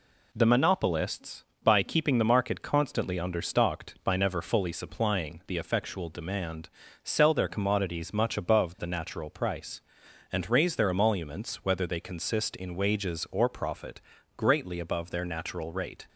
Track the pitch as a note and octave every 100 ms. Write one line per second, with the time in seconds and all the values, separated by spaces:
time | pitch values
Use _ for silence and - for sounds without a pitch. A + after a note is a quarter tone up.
0 | _ _ _ G#2+ A2+ B2 D#3+ G3 F#2+ D#2+
1 | F2+ - - - _ _ - G#2 G2 E3
2 | D#3 B2 A2 B2 - G2+ - D3 D3 -
3 | F#2 F2+ F2+ F2 - - A2 D2+ - -
4 | - F#2 G2 F2 - A2+ F2+ - F2+ -
5 | A2 G2+ D2+ D#2+ - F2 - G#2+ - G2
6 | E2+ E2+ E2 G2 E2+ D#2+ D#2 - - -
7 | - - D#3 D3 F2+ - G2 G2+ F#2+ E2+
8 | E2 G#2 A2 - F2 A2 F2 F2 F2 F2
9 | - F2 D#2 - A2+ D2+ - - _ _
10 | - - _ F#2+ F2+ B2 F3 - G#2 F#2
11 | A2 G2+ D2+ D#2+ A2+ - G2 F#2 F2 E2+
12 | - F2 - A2 - - F#2 F2+ G2+ G#2
13 | G2 E2 - F#2+ B2 - D#2 D2+ C2+ -
14 | _ - _ - A2 D3+ F#2 F2 E2+ F2
15 | E2+ F2 F2 E2 - F2 E2 F2 D#2 -
16 | -